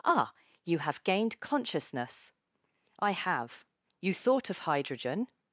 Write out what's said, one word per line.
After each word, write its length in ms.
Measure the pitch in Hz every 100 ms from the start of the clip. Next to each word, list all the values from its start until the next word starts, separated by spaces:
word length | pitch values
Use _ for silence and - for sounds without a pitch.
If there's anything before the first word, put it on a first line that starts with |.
"Ah 300 | - 320 110 _ _ _
you 160 | - 165
have 240 | 147 -
gained 360 | - 190 226 -
consciousness." 920 | - 285 - 156 - 131 120 - - _ _ _ _ _ _ -
"I 100 | 208
have. 540 | 185 185 151 120 - _ _ _ _
You 160 | 185
thought 340 | 175 247 262 -
of 100 | 185
hydrogen? 680 | - 143 139 131 123 165 254 _ _